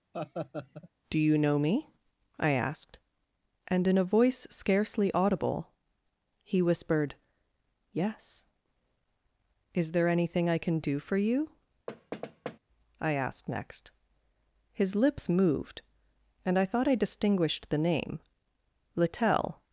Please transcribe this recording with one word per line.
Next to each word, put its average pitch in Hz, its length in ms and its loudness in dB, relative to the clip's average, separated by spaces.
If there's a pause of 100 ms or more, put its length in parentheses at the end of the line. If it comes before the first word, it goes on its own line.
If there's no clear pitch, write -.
(1080)
"Do 156 100 0
you 151 180 4
know 147 220 2
me?" 180 320 0 (480)
I 151 120 2
asked, 135 460 -4 (720)
and 185 180 2
in 190 120 4
a 185 60 4
voice 226 460 2
scarcely 202 640 0
audible, 180 580 -2 (720)
he 185 200 0
whispered 160 500 0 (800)
"Yes." - 540 -8 (1300)
"Is 160 160 -2
there 170 160 2
anything 170 420 0
I 165 80 2
can 165 220 0
do 143 180 -2
for 190 200 -4
you?" 240 340 0 (1500)
I 156 120 0
asked 135 360 -4
next. - 440 -10 (800)
His 196 240 -2
lips 277 340 0
moved 175 520 0 (640)
and 185 120 0
I 190 80 2
thought 247 220 0
I 269 80 4
distinguished 196 760 0
the 151 80 0
name 160 420 -2 (760)
"Littell." 170 680 0 (100)